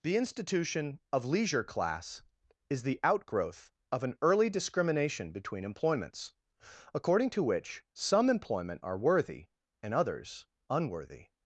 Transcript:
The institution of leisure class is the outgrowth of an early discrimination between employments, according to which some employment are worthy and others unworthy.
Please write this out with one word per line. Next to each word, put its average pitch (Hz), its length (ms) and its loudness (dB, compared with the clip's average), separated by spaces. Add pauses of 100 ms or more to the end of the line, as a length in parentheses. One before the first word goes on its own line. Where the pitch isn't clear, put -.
The 180 140 0
institution 170 800 -2 (140)
of 127 120 0
leisure 151 380 2
class 85 600 -4 (480)
is 131 100 -2
the 131 220 -2
outgrowth 107 680 0 (220)
of 131 120 -2
an 127 200 -4
early 202 260 6
discrimination 156 800 0
between 98 320 -6
employments, 104 720 -2 (640)
according 196 360 4
to 196 120 0
which 104 400 -2 (100)
some 233 360 4
employment 90 540 -2
are 92 140 -4
worthy 120 480 2 (380)
and 107 100 -4
others 123 540 -2 (240)
unworthy. 85 560 -4 (180)